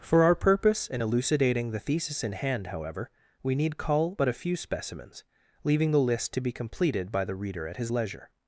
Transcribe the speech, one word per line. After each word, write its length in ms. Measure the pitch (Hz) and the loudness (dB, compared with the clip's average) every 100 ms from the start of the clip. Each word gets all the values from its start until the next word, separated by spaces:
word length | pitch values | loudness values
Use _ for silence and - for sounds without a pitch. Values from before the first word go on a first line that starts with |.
For 220 | - 165 | 4 6
our 100 | 165 | 6
purpose 540 | 170 190 196 214 214 - | 6 4 4 4 2 -4
in 160 | 123 | -2
elucidating 680 | 110 120 - 147 131 120 120 | 2 2 2 2 4 2 -2
the 80 | 107 | -4
thesis 440 | - 160 - 147 | -2 -2 -2 -6
in 80 | 113 | -6
hand, 360 | 92 135 123 90 | -4 -4 -4 -4
however, 440 | 85 78 82 113 _ _ _ | -6 -6 -6 -8 _ _ _
we 100 | 135 | -2
need 220 | 131 156 | 0 -2
cull 360 | 151 - 151 165 196 | -2 0 2 2 0
but 100 | 135 | 0
a 40 | |
few 220 | 120 175 | 0 -4
specimens, 720 | 175 - 80 - 78 62 - _ _ _ _ | -4 -4 -6 -6 -12 -14 -20 _ _ _ _
leaving 280 | 151 151 156 | 0 2 4
the 80 | 151 | 4
list 360 | 123 117 - | 4 0 -2
to 60 | - | -2
be 120 | 123 | -4
completed 580 | - 117 - 175 104 92 | -4 -8 0 0 0 -2
by 140 | 110 | -2
the 100 | 95 | -2
reader 320 | 95 101 87 80 | -4 -4 -4 -6
at 100 | 90 | -4
his 160 | 117 | -2
leisure. 400 | 120 107 - - _ | -2 -2 -8 -16 _